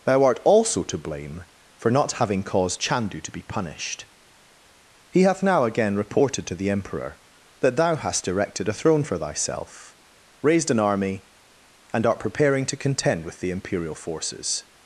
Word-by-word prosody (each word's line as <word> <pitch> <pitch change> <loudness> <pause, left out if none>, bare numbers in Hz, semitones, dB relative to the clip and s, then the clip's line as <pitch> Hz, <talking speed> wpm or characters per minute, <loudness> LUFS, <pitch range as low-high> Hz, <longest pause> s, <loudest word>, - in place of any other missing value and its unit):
Thou 130 +1 +5
art 130 - +4
also 225 +2 +5
to 95 - -5
blame 75 +2 -10 0.3
for 115 - +1
not 145 +4 +3
having 105 -6 0
caused 90 -2 -1
Chandu 100 -10 -1
to - - -9
be - - -11
punished. - - -7 1.0
He 180 - +5
hath 190 0 +3
now 190 -9 +4
again 110 -3 0
reported 105 +6 +1
to 90 - -5
the 95 +2 -3
Emperor 100 -1 -5 0.4
that 125 - +3
thou 165 0 +3
hast 95 - -2
erected 95 +2 -2
a 110 - 0
throne 155 +6 +3
for 100 -9 -4
thyself, - - -5 0.5
raised 160 +2 +4
an 115 - +2
army, 100 -2 0 0.7
and - - +1
art - - +2
preparing 140 -2 +1
to 140 - -3
contend 135 - 0
with 85 - -13
the 90 - -3
imperial 90 -4 -5
forces.' - - -4
105 Hz, 165 wpm, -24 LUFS, 95-140 Hz, 1.0 s, Thou